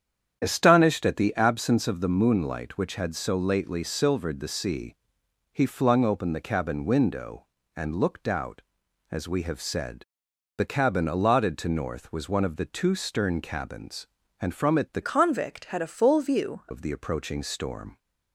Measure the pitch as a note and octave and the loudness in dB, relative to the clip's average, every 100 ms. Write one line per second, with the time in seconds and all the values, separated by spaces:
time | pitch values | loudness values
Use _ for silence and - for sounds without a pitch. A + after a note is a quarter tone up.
0 | _ _ _ _ - - F3 E3+ D#3+ - | _ _ _ _ -4 4 8 10 8 4
1 | G#2 E2 G#2 - A2+ A#2 - A#2 - F2 | 0 2 0 4 2 2 2 2 2 -2
2 | F#2 F#2 A#2 G#2+ C#2+ B1 B1 - F2+ - | 0 2 4 2 0 -6 -8 -6 -6 -4
3 | F2 D#2+ - F#2+ F#2 G2 - E2+ E2+ - | -6 -4 -2 0 0 0 -2 -6 -4 0
4 | D3 C3+ E2 C#2 C#2+ - G#2 C#2 A#1 _ | 2 2 -4 -6 -8 -4 -4 -4 -8 _
5 | _ _ _ _ _ - C3+ - B2+ B2 | _ _ _ _ _ -2 -2 2 2 4
6 | A#2 G2+ F2 D#2 - G2 E2 D2 D2 C3+ | 2 0 -2 -4 -2 -2 -2 -4 2 2
7 | A2+ C#2 A#1 A1 _ _ _ - D#2 D#2+ | 2 0 -12 -16 _ _ _ -8 -4 -2
8 | E3 - A2+ F2 B1 G#1 _ _ _ _ | -2 -2 -4 -4 -6 -12 _ _ _ _
9 | _ D#2+ E2+ F#2 E2 C#2+ - F2 B1+ A#1+ | _ -8 -4 -4 -4 -6 -4 -6 -6 -12
10 | - _ _ _ _ - G2+ C#3+ C3 F#2 | -20 _ _ _ _ -4 -2 2 2 2
11 | D#2+ F2+ G#2 B2+ G#2 D2 E2+ D#2+ B1+ A#1+ | 2 2 4 4 2 -2 -2 -2 -2 -8
12 | - E2 D2 G2 G2 D#2 E2 - F3+ F#3+ | -10 -10 -2 0 0 -2 -6 -2 0 0
13 | - A#2 G2 E2+ - D2+ C2 G#1+ A1+ - | -4 -2 0 0 -4 -8 -8 -12 -14 -16
14 | - _ _ _ F#2+ - C#3+ D#3 - - | -18 _ _ _ -6 -2 0 0 0 -6
15 | - C4+ E4+ G#3+ - - - F3+ E3 - | -4 2 2 0 -6 -10 -10 -6 -6 2
16 | A#3 D#4 C4+ B3+ C3+ - - C2 D2+ C#2 | 4 4 2 -2 -2 -10 -14 -8 -6 -6
17 | - D#2 - D2 C#2+ - D2 A1 G#1+ - | -4 -4 -2 -6 -6 -6 -6 -8 -12 -18
18 | _ _ _ | _ _ _